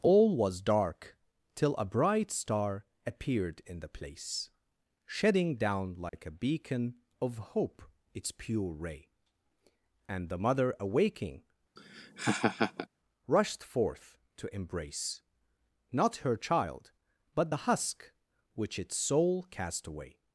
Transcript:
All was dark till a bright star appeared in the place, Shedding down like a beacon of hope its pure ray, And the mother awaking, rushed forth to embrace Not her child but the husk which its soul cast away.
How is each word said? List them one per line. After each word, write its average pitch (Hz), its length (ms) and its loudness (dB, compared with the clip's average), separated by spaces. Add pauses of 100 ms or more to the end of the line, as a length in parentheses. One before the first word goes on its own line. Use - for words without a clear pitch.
All 202 340 8
was 95 260 2
dark 101 540 0 (380)
till 143 220 2
a 107 100 -2
bright 190 460 2
star 104 540 -2 (200)
appeared 104 640 -2
in 87 140 -10
the 78 60 -12
place, - 640 -10 (560)
Shedding 180 520 2
down 98 420 0
like 87 260 -10
a 87 60 -8
beacon 120 640 -2 (260)
of 120 320 -6
hope - 300 -4 (320)
its - 160 -6
pure 101 420 -2
ray, 78 360 -10 (1000)
And 92 200 -4
the 87 100 -4
mother 127 400 2
awaking, 110 640 0 (1800)
rushed 196 380 2
forth - 540 -2 (200)
to - 160 -10
embrace 85 680 -6 (720)
Not 175 260 0
her 117 200 -2
child 90 540 -2 (420)
but 160 160 0
the 156 200 -4
husk - 440 -2 (420)
which 107 240 -4
its - 200 -6
soul 175 460 2
cast - 440 -8
away. 76 340 -12 (140)